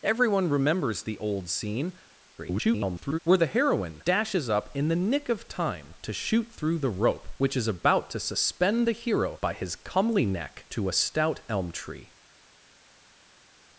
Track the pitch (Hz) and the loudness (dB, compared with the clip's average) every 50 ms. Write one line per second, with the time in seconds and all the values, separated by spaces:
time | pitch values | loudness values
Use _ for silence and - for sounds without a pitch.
0 | - 190 226 226 247 226 202 196 190 165 143 143 135 143 170 190 156 120 107 - | 2 0 4 4 4 4 4 4 4 4 4 4 4 4 2 2 2 0 -2 -2
1 | - 110 107 - 101 107 101 98 90 82 - - - 104 104 120 151 180 180 - | -4 -6 -4 -2 -2 -2 -2 -2 -2 -4 -6 -4 -4 -4 -2 -2 -4 -4 -6 -10
2 | - - - _ _ _ _ - - - 90 104 - 214 233 147 104 95 90 - | -20 -20 -20 _ _ _ _ -10 -6 -2 -2 0 2 2 2 2 0 -2 -4 -4
3 | - 139 147 165 _ 160 185 175 170 131 - 233 285 294 202 117 92 82 78 76 | -4 -4 -4 -2 _ 4 4 4 4 2 2 2 2 2 2 2 0 -4 -6 -4
4 | - 180 180 202 220 - - 180 135 120 107 107 - - - 139 147 156 165 175 | -2 0 0 0 0 0 -2 -2 0 2 2 0 0 -2 -4 -2 0 0 0 0
5 | 180 208 262 285 285 - 233 202 - - - - 170 139 92 78 71 69 - - | 0 0 0 0 0 -2 -4 -4 -4 -12 -6 -4 -4 -4 -4 -6 -10 -16 -18 -12
6 | - - 104 - - - 214 233 220 226 - - 151 156 170 160 139 123 95 90 | -8 -8 -8 -6 -2 2 2 2 2 -2 -8 -4 -2 -2 0 0 0 -2 0 2
7 | 107 117 85 - - - - - 139 135 - 135 110 113 98 87 - 151 185 170 | 2 2 2 0 -6 -10 -2 0 0 0 0 0 0 0 -2 2 2 2 2 2
8 | - - - 107 - - 135 - - - - - 175 190 226 233 240 233 220 - | 0 -4 -8 -6 -6 -4 -2 -2 -2 -2 0 2 2 2 4 2 2 0 0 -2
9 | - 240 220 139 98 85 76 - - 87 87 - - 90 - - - - - 185 | -2 0 2 2 2 0 -2 -2 -2 -2 -2 -2 -6 -6 -6 -10 -12 -2 0 2
10 | 208 233 226 208 127 98 95 87 76 - - - - - - 117 98 95 - - | 2 4 2 2 2 2 0 -2 -4 -8 -12 -18 -16 -8 -4 -2 -2 0 0 0
11 | - - - 156 156 160 - - - - 113 98 90 87 - - - - 73 71 | -2 0 0 0 0 0 -2 -4 -6 -2 -2 -2 -2 -2 -6 -8 -10 -10 -12 -14
12 | - - - - - - - - - _ - _ - - - - - - - - | -14 -20 -20 -20 -20 -20 -20 -20 -20 _ -20 _ -20 -20 -20 -20 -20 -20 -20 -20
13 | - - - _ - _ - - - - - - - - - | -20 -20 -20 _ -20 _ -20 -20 -20 -20 -20 -20 -20 -20 -20